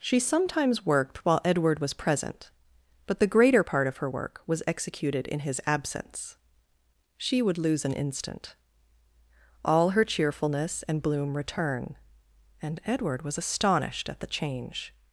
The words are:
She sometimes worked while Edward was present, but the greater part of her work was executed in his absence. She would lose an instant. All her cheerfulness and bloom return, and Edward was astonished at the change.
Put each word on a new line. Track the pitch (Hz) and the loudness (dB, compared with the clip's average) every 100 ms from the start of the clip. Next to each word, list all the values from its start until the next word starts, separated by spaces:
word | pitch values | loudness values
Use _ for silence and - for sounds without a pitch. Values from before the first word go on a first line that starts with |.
She | - 254 | 2 2
sometimes | - 311 370 320 269 226 | 4 2 2 2 2 2
worked | - 143 131 - | 2 2 2 -2
while | 180 160 | 2 2
Edward | 175 175 160 156 | 2 2 2 0
was | 143 | -4
present, | - - 143 - - - _ _ _ _ _ | -4 0 0 -2 -10 -18 _ _ _ _ _
but | - 190 | -8 0
the | 202 | 4
greater | 220 247 254 | 6 8 6
part | 170 139 | 4 0
of | 135 - | 0 -2
her | 139 | -6
work | 127 - - - | -4 -8 -10 -4
was | 160 | -2
executed | - 165 - - 143 139 - | -2 -4 -8 -4 -2 -2 -4
in | 147 | -4
his | 143 131 - | -4 -2 2
absence. | 147 - - - - - - _ _ _ _ _ _ _ _ | 0 0 -8 -10 -12 -14 -18 _ _ _ _ _ _ _ _
She | - 254 | -2 2
would | 220 170 | 2 2
lose | 160 156 | 2 2
an | 135 | 0
instant. | - 143 139 - - - - _ _ _ _ _ _ _ _ _ _ | 0 -2 -4 -8 -10 -14 -20 _ _ _ _ _ _ _ _ _ _
All | - 160 175 | 2 4 4
her | 196 | 4
cheerfulness | 220 - 151 - 151 143 160 - - | 2 2 0 2 0 0 -2 -6 -4
and | 156 | -2
bloom | 151 147 143 | 0 0 -2
return, | 143 143 - 156 123 131 139 - - _ _ _ _ | -4 -6 -2 -2 -2 -6 -12 -20 -20 _ _ _ _
and | 151 160 - | -8 -6 -4
Edward | 254 156 127 | -2 -2 -4
was | 147 147 | -6 -6
astonished | - - 202 165 131 - - | -4 0 4 4 0 -6 -10
at | - | -10
the | - | -8
change. | - 151 127 120 - - _ _ | -4 -4 -4 -8 -12 -14 _ _